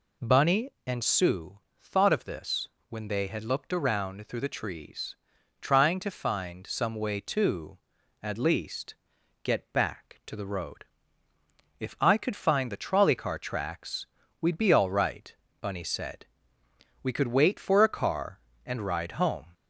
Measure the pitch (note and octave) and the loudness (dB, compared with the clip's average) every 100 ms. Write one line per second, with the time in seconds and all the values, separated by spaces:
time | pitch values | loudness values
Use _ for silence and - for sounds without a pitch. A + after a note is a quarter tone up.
0 | _ _ A#2 B2+ D#3 G3 C4 _ - B2 | _ _ 4 6 6 2 -2 _ -6 -2
1 | - - F3+ F#2+ E2 G2 _ _ _ F#3 | 0 2 2 2 -6 -16 _ _ _ 2
2 | G3 D3+ - C#2+ - - - _ _ A2+ | 4 2 -2 -8 -4 -6 -6 _ _ -10
3 | G#2+ G2+ F#2+ G#2+ A2 C3+ _ F3+ C#3 G#2+ | -4 -2 -2 -6 -4 -4 _ -2 0 0
4 | F#2+ G2 G#2+ A#2+ C#3 - G#2 E2+ D2+ - | -2 -8 -8 -6 -6 -6 -8 -8 -10 -12
5 | - - _ _ _ _ - C3+ D3+ F#3 | -12 -14 _ _ _ _ 2 4 4 0
6 | G3 - B2 G2+ F2+ F2+ G#2 - A#2 A2 | -6 -4 -2 -2 -4 -10 -10 -4 -2 -2
7 | G#2+ G#2 - - G3 F#2 D#2+ F2+ _ _ | -2 -2 -4 0 0 0 -6 -16 _ _
8 | _ _ G#2+ G#2 D3 C3+ D#2+ - - - | _ _ -8 0 2 2 -2 -12 -14 -18
9 | _ _ _ _ - A2 _ C3 F#2+ D2+ | _ _ _ _ -2 -2 _ 0 0 -4
10 | _ - - G#2 G2 G2 D2+ - - _ | _ -20 -12 -8 -4 -4 -4 -10 -20 _
11 | _ _ _ _ _ _ _ _ A2 - | _ _ _ _ _ _ _ _ -10 2
12 | D3 G#3+ - G#3 - C#3 B2+ G2+ - F#3+ | 2 2 0 -2 0 0 -2 -6 0 4
13 | F#3 B2+ G2 D#2+ - D#2 D2+ E2 - - | 4 4 -2 -4 -4 -4 -4 -8 -10 -12
14 | - _ _ _ E3+ E3 A3 C3+ F#2+ G2 | -12 _ _ _ -2 2 4 6 6 2
15 | F2 - - _ _ _ G#2 F#2 E2 - | 0 -2 -18 _ _ _ -6 -6 -6 -6
16 | D2+ - - _ _ _ _ _ _ _ | -6 -10 -18 _ _ _ _ _ _ _
17 | C3 B2 B2+ B2+ D#3+ G#3 - G3 G#3+ - | -4 0 2 6 4 2 2 4 4 2
18 | G#2+ D2+ C#2 - _ _ - B2 G2 E2+ | -2 -2 -6 -12 _ _ -8 -4 -2 -2
19 | E2+ B2 F3 E2 - _ | -4 -2 -2 -2 -10 _